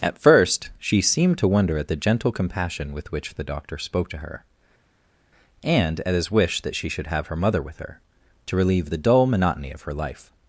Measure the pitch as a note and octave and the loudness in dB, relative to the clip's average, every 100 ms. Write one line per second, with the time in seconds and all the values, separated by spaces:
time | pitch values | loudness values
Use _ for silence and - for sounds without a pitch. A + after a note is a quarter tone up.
0 | E2+ - D3 D3 F2+ - - - - G#2+ | -4 4 6 8 6 0 -6 -12 0 2
1 | - - F3+ E3+ F#2+ G2+ F#2 D#2 D2 - | 2 2 2 4 4 4 2 0 -2 -2
2 | G#2+ A2+ - - F2+ - F2 - C#2+ D2 | 0 0 0 -2 -4 -2 -6 -6 -8 -8
3 | - D2+ - - C#2+ D2 - C#2+ - F2+ | -6 -8 -8 -10 -8 -8 -8 -12 -4 -2
4 | F2 D#2 D2+ - _ _ _ _ _ _ | -2 -8 -12 -14 _ _ _ _ _ _
5 | _ _ _ _ _ _ C#3+ D#3 E2 D#2+ | _ _ _ _ _ _ 0 0 0 -2
6 | - F2+ E2 G#2+ F2 - D#2+ - D#2+ - | -2 -2 0 2 2 -2 -6 -8 -8 -8
7 | D#2 D#2 D#2 E2 G2 G2+ C2+ - - - | -4 -6 -4 -2 0 -2 -6 -12 -16 -16
8 | _ _ _ _ - F#2 F#2 F#2 D2+ D#2+ | _ _ _ _ -4 0 2 2 0 -2
9 | A2+ B2+ B2+ G#2 F2+ - C#2 - - D2 | 4 4 4 2 2 0 -10 -12 -10 -6
10 | D2 - - _ | -8 -10 -20 _